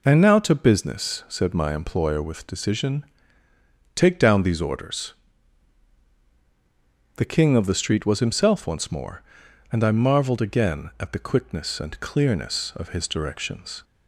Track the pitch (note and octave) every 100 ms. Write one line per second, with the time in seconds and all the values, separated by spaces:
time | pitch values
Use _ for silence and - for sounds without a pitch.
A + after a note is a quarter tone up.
0 | C#3 D3+ G3+ G#3+ - D3+ B2+ G#2 - -
1 | - - - - F#2 E2 D2+ D2+ D#2 F#2
2 | D#2 D2+ D#2 D#2+ - F#2 - G#2 C#3 C#3+
3 | - _ _ _ _ _ _ _ _ -
4 | F3+ F3+ A#2 G2+ F#2 E2 D2+ C2+ - -
5 | - _ _ _ _ _ _ _ _ _
6 | _ _ _ _ _ _ _ _ _ _
7 | _ - - - D#3 B2 G2 F#2 - G#2+
8 | G2+ G#2 B2 - G#3 G3+ - D#2+ - D2+
9 | G1+ - _ - - _ _ A2+ A2 A2
10 | B2+ C#3+ C3 A#2+ G#2+ A#2+ G#2 D2 D#2 -
11 | - - - C3 - E2+ - - D#2 -
12 | - C#3+ C#3+ F#2 G#1 - - - - F2+
13 | - E2 D2 - - - - - _ _